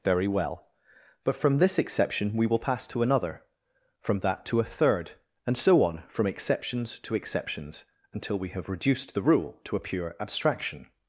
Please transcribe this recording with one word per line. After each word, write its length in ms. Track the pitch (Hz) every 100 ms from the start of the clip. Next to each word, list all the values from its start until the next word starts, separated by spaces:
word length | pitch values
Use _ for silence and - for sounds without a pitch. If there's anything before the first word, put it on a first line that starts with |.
Very 240 | 98 90 98
well; 440 | 98 78 78 _ _ _ - _ _
but 120 | -
from 240 | - 143 139
this 180 | 190 -
exception 580 | - - - - 104
we 120 | 113 113
will 100 | 113
pass 300 | - 123 -
to 160 | 120
another, 400 | 117 135 85 80 _ _ _ _ _ _
from 200 | - 101
that 260 | 98 92 -
to 120 | 117
a 40 |
third, 480 | 110 - 147 95 82 - _ _
and 100 | -
so 280 | 123 - 175
on 220 | 90 82 -
from 180 | - 101
exceptions 720 | - - - - 123 113 -
to 140 | -
exceptions, 720 | 110 - - - - 73 - - _ _
until 240 | 101 - 101
we 100 | 92
have 220 | 95 87
reduced 440 | 92 135 131 -
the 80 | -
rule 380 | 110 147 73 -
to 120 | - 101
a 40 |
pure 360 | - 92 85 -
abstraction. 720 | 104 - 156 123 - 73 - _